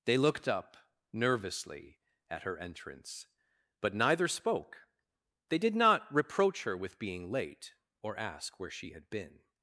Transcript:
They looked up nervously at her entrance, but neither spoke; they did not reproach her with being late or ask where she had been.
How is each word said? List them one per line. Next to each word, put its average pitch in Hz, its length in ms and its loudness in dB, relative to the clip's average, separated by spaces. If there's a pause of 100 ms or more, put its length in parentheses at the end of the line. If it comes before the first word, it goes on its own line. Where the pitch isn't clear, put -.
They 120 120 4
looked 147 300 4
up 101 300 -2 (360)
nervously 98 840 -2 (300)
at 80 140 -8
her 92 140 -4
entrance, 78 720 -12 (540)
but 101 120 0
neither 151 340 4
spoke; - 600 -4 (640)
they 160 80 2
did 214 180 2
not 226 380 6
reproach 190 500 2
her 104 120 0
with 92 240 -6
being 90 300 -4
late 95 440 -4 (280)
or 107 160 -6
ask 95 420 -8
where 90 100 -8
she - 240 -12
had 78 180 -18
been. 87 320 -8 (220)